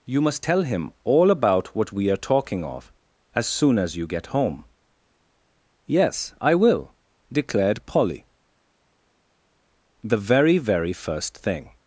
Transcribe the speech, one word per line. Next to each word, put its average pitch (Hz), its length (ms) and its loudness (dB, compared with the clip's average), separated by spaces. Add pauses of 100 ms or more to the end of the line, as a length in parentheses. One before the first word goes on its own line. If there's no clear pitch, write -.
"You 131 160 0
must 151 220 -2
tell 180 220 0
him 95 300 -4 (100)
all 165 280 4
about 107 440 2
what 110 160 -2
we 98 180 -2
are 98 140 -2
talking 135 400 -2
of, 65 300 -12 (420)
as 117 120 -2
soon 131 320 2
as 85 180 -2
you 82 100 -6
get 82 200 -6
home." 107 360 -4 (1200)
"Yes, - 540 0
I 156 140 2
will," 180 400 2 (380)
declared 110 520 0
Polly, 95 420 -2 (1800)
"the 110 140 0
very 135 400 2
very 90 380 0
first - 420 -8
thing. 87 360 -6 (140)